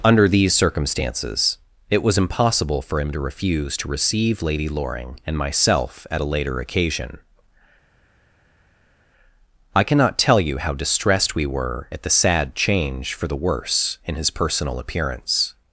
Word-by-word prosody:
Under 110 -2 +7
these 100 -1 +4
circumstances 70 -6 +1 0.3
it 105 - +2
was 110 -3 +3
impossible 90 - +1
for 75 +2 -4
him 75 0 -4
to 75 - -6
refuse 75 0 -3
to - - -5
receive 110 +10 0
Lady 75 -1 -2
Loring 65 -4 -7
and 80 0 -4
myself 70 -1 +1
at 80 -1 -2
a 75 - -3
later 70 -3 -3
occasion. 80 +6 -3 2.6
I - - +5
cannot 140 -4 +3
tell 120 -6 +6
you 75 -7 -3
how 80 0 -4
distressed 95 +7 +2
we 75 -3 -1
were 65 -3 -6
at - - -11
the - - -5
sad 75 -7 +4
change 70 -10 -1
for - - -5
the - - -5
worse - - 0
in - - -6
his - - +1
personal 60 - -2
appearance. 65 -1 -1
75 Hz, 150 wpm, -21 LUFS, 70-95 Hz, 2.6 s, Under